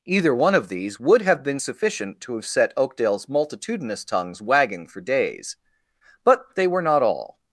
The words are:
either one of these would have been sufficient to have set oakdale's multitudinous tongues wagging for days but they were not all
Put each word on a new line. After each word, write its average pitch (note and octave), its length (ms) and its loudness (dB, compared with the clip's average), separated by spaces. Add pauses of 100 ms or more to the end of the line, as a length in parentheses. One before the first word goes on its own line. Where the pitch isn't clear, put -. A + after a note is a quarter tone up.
either F3 280 2
one D#3 220 4
of A#2+ 120 2
these F#2+ 320 -8
would F3+ 220 4
have F3 220 2
been C#3 160 -4
sufficient B2 640 -6
to A#2+ 140 -8
have A2 120 -8
set A#2 300 0
oakdale's A2+ 500 0
multitudinous C#3+ 760 -4
tongues F2+ 360 -4
wagging G#2 460 0
for F#2+ 140 -16
days G2+ 560 -2 (640)
but B3 320 2
they F#3 120 0
were F3+ 160 0
not D3+ 200 2
all D2+ 360 -2 (140)